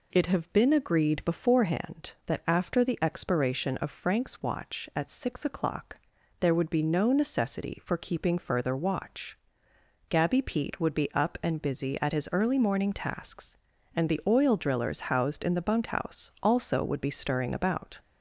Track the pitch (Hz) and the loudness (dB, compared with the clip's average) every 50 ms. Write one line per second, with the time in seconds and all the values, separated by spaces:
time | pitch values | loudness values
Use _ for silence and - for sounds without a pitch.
0 | _ _ - 180 175 175 185 170 165 _ _ 202 233 269 311 302 - - 170 160 | _ _ 2 2 4 4 0 0 0 _ _ 4 6 6 4 2 2 2 2 4
1 | 156 151 156 156 - - 170 - - 247 247 254 220 165 160 - - - - - | 4 4 2 0 0 -4 -4 0 4 4 4 4 4 2 0 -2 -4 -8 -10 -12
2 | - - - _ _ - 160 - _ - 170 175 185 - - 247 247 247 240 - | -12 -12 -12 _ _ -4 -4 -2 _ 0 0 0 0 0 0 0 2 2 0 0
3 | - 160 - - - - 185 160 139 127 131 - - 139 131 - - 135 - - | -2 -2 -2 -4 -2 0 2 2 2 0 0 -2 -2 -4 -2 -2 -4 -8 -8 -4
4 | - 175 196 233 254 - - - - 123 - - - _ - - - - _ 156 | -2 -2 0 0 -2 -4 -6 -6 -4 -4 -4 -4 -6 _ -10 -12 -12 -6 _ -6
5 | 139 - - - - 247 - - - 277 - - - - - - - _ - _ | -4 -4 -6 -4 -4 -4 -6 -4 -6 -6 -4 -2 -4 -4 -4 -6 -12 _ -20 _
6 | _ _ _ _ _ _ _ _ - 175 165 170 165 160 - 160 156 156 165 180 | _ _ _ _ _ _ _ _ 2 2 4 4 2 0 0 0 2 2 2 2
7 | 202 240 269 285 294 - - - - - - - - - - - - - 175 165 | 2 2 2 2 0 0 0 -2 -2 -2 -4 -6 -6 -8 -10 -10 -4 -4 -4 -4
8 | - - 175 160 - 175 170 - - - 123 123 123 131 131 135 156 190 190 - | -2 -6 -6 -2 0 0 0 0 -2 -2 -2 0 0 0 -2 -2 -2 -2 -2 -4
9 | - - _ - - - - _ _ _ _ _ _ _ _ _ _ _ _ _ | -6 -10 _ -14 -14 -14 -16 _ _ _ _ _ _ _ _ _ _ _ _ _
10 | _ _ - 160 160 170 254 262 262 - - 156 143 - - - 165 160 139 156 | _ _ 2 2 4 4 2 2 0 0 -2 -2 -2 -2 -4 -2 -2 0 0 0
11 | 147 - - - 147 143 - - - 170 160 156 - 143 131 - 139 135 139 - | -2 0 0 0 -2 -2 -4 -4 -2 -2 -2 0 -2 -4 -4 -2 -4 -4 -2 -2
12 | - 147 160 151 135 - - 185 214 233 262 269 233 202 196 190 196 202 196 - | -2 0 0 -2 -2 0 0 0 0 2 2 2 2 2 2 0 0 -2 -2 -4
13 | - - - - - - - - - - - _ _ _ _ _ _ _ _ 170 | -6 -6 -6 -6 -10 -10 -10 -10 -12 -14 -14 _ _ _ _ _ _ _ _ 0
14 | 165 156 160 - - 196 226 262 285 277 226 175 - 147 131 120 117 - - - | 2 2 0 0 2 4 4 4 6 4 2 2 2 0 0 2 0 -2 -2 -4
15 | - - 135 127 123 143 151 - - 175 175 175 170 - 220 233 226 - - - | -2 0 2 2 2 0 -2 -2 -2 0 0 0 0 0 0 0 -2 -2 -4 -6
16 | - - - - - - _ - - 208 240 247 - - - 135 151 - 143 139 | -6 -6 -10 -10 -12 -12 _ -2 2 2 2 2 2 0 0 0 0 -2 -2 -2
17 | - 143 - - - - 131 127 127 123 127 - - 190 175 - - - - - | -2 -4 -4 -2 -2 -2 -2 -2 -2 -2 -2 -2 0 0 -2 -2 -6 -10 -18 -20
18 | _ _ _ _ | _ _ _ _